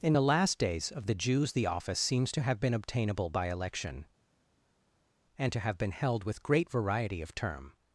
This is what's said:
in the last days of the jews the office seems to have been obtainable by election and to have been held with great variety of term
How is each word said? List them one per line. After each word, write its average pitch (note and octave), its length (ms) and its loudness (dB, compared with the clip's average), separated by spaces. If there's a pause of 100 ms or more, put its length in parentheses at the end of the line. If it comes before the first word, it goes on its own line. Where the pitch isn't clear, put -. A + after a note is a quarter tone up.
in D#3 120 6
the C#3 80 6
last D#3 360 4
days F2 340 0
of G#2+ 160 -6
the A2+ 60 2
jews B2+ 380 0
the A#2+ 140 0
office F2 340 -2
seems B2+ 320 2
to D#3 120 -2
have A#2 180 0
been B2 160 2
obtainable G#2 560 -2
by F2+ 180 0
election F2+ 560 -6 (1300)
and C3 140 0
to A#2+ 80 -2
have G2+ 180 -2
been G2+ 140 0
held A#2 320 0
with G#2+ 180 -4
great D#3+ 300 2
variety G2+ 500 0
of D#2 140 -10
term C#2 380 -6 (220)